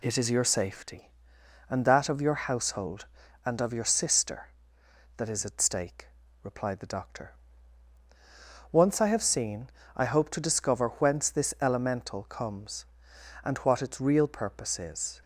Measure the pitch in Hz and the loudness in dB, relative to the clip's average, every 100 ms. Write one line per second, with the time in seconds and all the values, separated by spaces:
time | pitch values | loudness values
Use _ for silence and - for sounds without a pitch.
0 | 131 131 117 120 123 - 98 - - 90 | 0 0 2 2 2 0 -2 -6 -16 -18
1 | - - - - - - - 131 123 135 | -20 -20 -20 -20 -20 -20 -4 0 6 6
2 | 139 143 143 147 - 123 - - 95 95 | 6 0 0 0 -2 -2 -2 -4 -8 -10
3 | - - - - 127 120 120 117 113 - | -16 -20 -20 -6 -6 -2 -2 -2 0 0
4 | 170 - - - - - - _ _ - | 2 0 0 -8 -14 -20 -20 _ _ -20
5 | - - 113 107 101 - - 101 87 - | -20 -8 -4 -4 -6 -2 0 0 -6 -12
6 | - - - _ 98 - 104 95 98 95 | -20 -20 -20 _ -16 -6 -4 -4 -6 -8
7 | - - - - - - - - - - | -8 -16 -16 -18 -20 -20 -20 -20 -20 -20
8 | - - - - - - - 160 185 - | -20 -20 -20 -20 -20 -20 2 6 6 4
9 | 214 220 - - 110 104 127 - - - | 2 2 2 0 -2 -6 -12 -18 -14 -2
10 | 120 147 156 - 156 - - 120 120 - | 2 2 2 -2 -2 0 2 2 0 2
11 | 143 147 - 151 139 - 135 123 127 123 | 2 2 0 -2 -2 0 0 2 0 -2
12 | - 98 98 - 117 101 107 - - - | -6 -10 -10 -6 -6 -6 -10 -14 -14 -20
13 | - - - - - 135 135 123 131 - | -20 -20 -20 -10 -6 0 2 2 0 -2
14 | 135 151 147 - 101 - 110 - 85 78 | 2 4 2 0 -6 -6 -8 -6 -8 -8
15 | - - | -10 -8